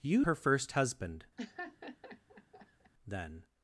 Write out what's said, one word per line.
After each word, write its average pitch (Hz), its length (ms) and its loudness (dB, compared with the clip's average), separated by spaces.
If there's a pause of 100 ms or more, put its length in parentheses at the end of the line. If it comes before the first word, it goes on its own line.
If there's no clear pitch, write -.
"You 208 220 4
her 175 160 4
first 135 380 2
husband, 92 520 -2 (1800)
then 85 400 -8 (180)